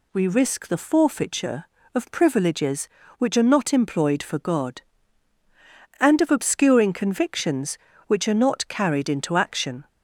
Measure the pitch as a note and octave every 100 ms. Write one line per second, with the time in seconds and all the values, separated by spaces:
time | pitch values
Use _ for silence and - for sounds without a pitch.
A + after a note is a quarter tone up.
0 | _ G3 F#3 G#3+ C4 - - E3+ - D#4
1 | D#4 - - - C#3 A#2+ - _ _ B3
2 | - - E4 A#3+ F3 D#3 C#3+ C#3 - _
3 | - _ B3 A#3+ A#3 C#4+ - C4+ A#3 -
4 | D3 D3 - D3+ - D#3+ B2+ - _ _
5 | _ _ _ _ _ _ _ - _ _
6 | C#4 D4+ E4 C#4+ - - C#4 B3+ G#3 F3+
7 | G3 F#3+ E4+ - F3 C3+ C#3 - _ _
8 | _ G#3 A3 G#3+ C4 - - - F#3+ C#3+
9 | C#3+ C#3 - E3+ - - C#3+ B2+ - _